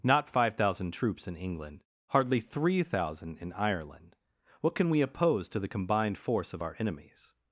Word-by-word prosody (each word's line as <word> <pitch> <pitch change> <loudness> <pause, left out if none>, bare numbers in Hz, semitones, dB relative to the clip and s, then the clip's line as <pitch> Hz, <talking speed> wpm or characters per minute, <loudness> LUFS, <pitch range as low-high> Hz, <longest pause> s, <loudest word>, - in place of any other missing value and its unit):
Not 145 +3 +5
five 120 -3 +3
thousand 95 -4 +1
troops - - -2
in 90 - -6
England! 80 -5 -8 0.3
hardly 130 -3 +4
three 175 +10 +1
thousand 80 - -4
in 90 +1 -10
Ireland! 95 -7 -3 0.5
What 160 +3 +2
can 185 -4 +3
we 155 -2 +4
oppose 165 +5 +2
to 110 - -3
the 100 - -4
combined 105 +1 0
force - - -2
of 85 - -6
our 80 0 -6
enemies 85 -10 -6
105 Hz, 175 wpm, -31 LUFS, 85-135 Hz, 0.5 s, Not